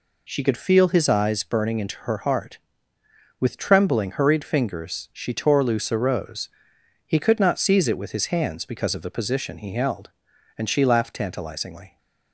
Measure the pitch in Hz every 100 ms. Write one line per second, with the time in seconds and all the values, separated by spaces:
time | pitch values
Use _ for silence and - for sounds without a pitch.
0 | _ _ - - 135 123 - 185 185 180
1 | 151 104 104 107 - 113 107 113 101 -
2 | - 107 139 127 - - _ _ _ _
3 | _ _ _ _ 127 - - 196 196 120
4 | 98 - 139 156 - 151 120 82 82 -
5 | - - - 120 151 147 127 110 - 110
6 | 127 120 - 101 - _ _ _ _ _
7 | _ 156 - 220 190 - - 196 135 98
8 | 101 107 - 170 123 82 - 113 95 87
9 | 90 - 104 131 - 82 101 107 135 95
10 | - _ _ _ _ - 110 - 131 117
11 | 117 - 98 95 80 76 95 82 95 _
12 | _ _ _